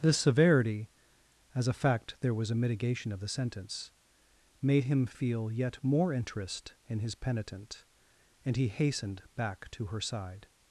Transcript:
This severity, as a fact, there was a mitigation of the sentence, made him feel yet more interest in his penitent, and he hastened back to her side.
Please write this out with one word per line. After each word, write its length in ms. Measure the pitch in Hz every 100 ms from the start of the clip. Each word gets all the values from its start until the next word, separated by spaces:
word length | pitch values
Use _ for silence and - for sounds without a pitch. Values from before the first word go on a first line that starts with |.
This 160 | 160 147
severity, 720 | 147 127 170 143 113 107 107 _ _ _ _ _ _
as 140 | 127 123
a 60 |
fact, 420 | - 143 117 - -
there 120 | 127
was 160 | 113 110
a 60 |
mitigation 560 | 117 120 107 120 123 113
of 80 | 98
the 80 | 104
sentence, 640 | - 123 104 95 - - _ _ _ _ _ _ _
made 260 | 131 139
him 200 | 127 139
feel 460 | 127 - 123 117 110
yet 260 | 113 127 -
more 280 | 131 143 180
interest 640 | 127 110 110 95 - - - -
in 120 | 110
his 140 | 113
penitent, 720 | - 131 117 104 95 104 - _ _ _ _ _ _
and 140 | 135 123
he 100 | 123
hastened 540 | - 147 - 101 98 -
back 340 | - 110 92 -
to 140 | - 101
her 140 | 107
side. 460 | - 110 92 95 - _ _